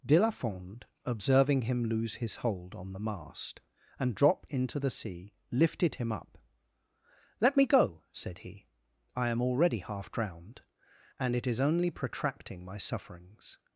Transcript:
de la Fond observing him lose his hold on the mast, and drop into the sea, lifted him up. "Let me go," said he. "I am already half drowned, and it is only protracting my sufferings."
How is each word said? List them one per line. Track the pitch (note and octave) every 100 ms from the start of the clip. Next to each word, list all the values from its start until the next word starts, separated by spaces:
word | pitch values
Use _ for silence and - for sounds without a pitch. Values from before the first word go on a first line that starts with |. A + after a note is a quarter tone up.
de | B2 D#3+
la | A3
Fond | - A#2+ F#2 F#2 A2+ - _
observing | - A2+ C3+ C3+ C3+ C#3
him | A#2 B2
lose | A#2 A2 A2+
his | - A2+ -
hold | A#2+ F#2+ F2+
on | G2 F#2+
the | F#2+
mast, | A2 G2 D2 - - - _ _ _ -
and | B2+ G#2+
drop | C#3+ F#3+ -
into | B2+ B2+ D3
the | C3
sea, | - A2 F2 G2 _ _
lifted | A#2+ D#3+ - E3+ -
him | A#2
up. | G#2 - - _ _ _ _ _ _ _ _ _ _
"Let | B3 C4+
me | C#4
go," | C4+ A#2+ E2 _
said | - G2+ F2
he. | - F#2+ _ _ _ _ _
"I | - A#2+
am | A#2
already | B2+ B2 D#3+ G#2+
half | - G2+ -
drowned, | - G#2 E2+ F2+ - _ _ _ _ _ _
and | B2+
it | A#2+ B2+
is | A2+
only | C#3+ E3+ F3
protracting | - A#2+ - C#3+ - - F2+
my | F2+ G2+
sufferings." | - A2+ - F2 F2+ G#2+ - - _